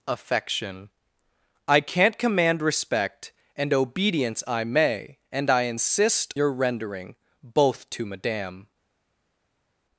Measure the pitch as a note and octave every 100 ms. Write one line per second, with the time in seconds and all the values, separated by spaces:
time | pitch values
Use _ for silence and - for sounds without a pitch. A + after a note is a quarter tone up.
0 | - B2 - A#2 - - G#2 F#2 G#2 _
1 | _ _ _ _ _ _ - D3 D3 F3+
2 | G3+ - A#3+ G3 E3 E3 D3+ - - A#2
3 | G2 _ - _ _ - C#3+ C3+ C3 C#3+
4 | G#3 E3 A#2+ A2 - A#2 A2+ C3+ D3+ G#2
5 | - - _ C3+ C#3 B2+ B2 A#2 - -
6 | G#3+ - - C#3+ D3 B2+ B2+ A#2+ A2 F#2+
7 | F#2+ - _ _ A#2+ D3+ C#3 - - -
8 | G#2+ G2 A#2 G#2+ F#2+ F#2 G#2 _ _ _
9 | _ _ _ _ _ _ _ _ _